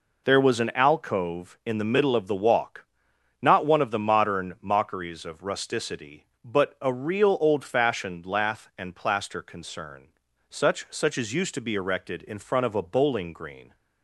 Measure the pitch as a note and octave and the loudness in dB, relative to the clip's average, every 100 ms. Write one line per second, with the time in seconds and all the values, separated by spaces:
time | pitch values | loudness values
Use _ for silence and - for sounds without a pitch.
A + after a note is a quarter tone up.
0 | _ _ - C3+ C3+ A#2 A2+ - C3+ D#3 | _ _ 4 6 6 4 -2 4 4 4
1 | - G#2 F2 E2+ F2+ - A#2 A2 G#2+ C3 | 0 -2 -2 -6 -12 -12 -6 -2 2 2
2 | C#3+ A#2+ F#2+ G2 G#2+ G2 - - _ _ | 2 0 -2 0 2 2 0 -18 _ _
3 | _ _ _ _ C3+ F3 D3+ D3+ B2+ A2 | _ _ _ _ 2 4 4 2 2 -2
4 | G#2+ G#2+ G#2 G2 F#2 E2+ G2 G#2 G#2 F#2+ | 2 4 4 0 -6 -10 -2 0 0 -8
5 | F2 E2 E2+ D#2 F#2+ F#2 - A#2 - E2 | -10 -10 -14 -10 -8 -6 -6 -6 -6 -10
6 | D2+ D2 _ _ A#2+ C#3+ C#3 _ C3+ B2+ | -12 -20 _ _ -2 0 0 _ -4 -4
7 | D3 G3 G#3 F#3+ D#3 D3 - B2 A#2 A#2+ | -4 2 2 4 2 2 0 2 2 0
8 | G2 F2 F2 G2 G#2+ A2 - - F2+ F2 | -8 -10 -4 -2 -2 -4 -14 -14 -14 -6
9 | A#2 G2+ - F2 - F2 D#2+ - D#2 C#2 | -2 -2 -4 -12 -12 -16 -14 -12 -14 -16
10 | C2+ _ _ _ _ - D3 F#3 - - | _ _ _ _ _ 0 2 2 -10 -2
11 | D#3 C#3+ G#2+ C#3 F#3+ C#3 A2+ G2+ F#2 F#2 | -2 -2 -4 -4 -4 -6 -4 -4 -2 -4
12 | - E2+ - G#2 - C3 B2 G#2 F2 B2+ | -4 -12 -10 -12 -2 0 0 -2 0 0
13 | D3 A#2 E2+ D#2+ D#2 C2 B1 _ _ _ | 2 0 -6 -10 -14 -16 -20 _ _ _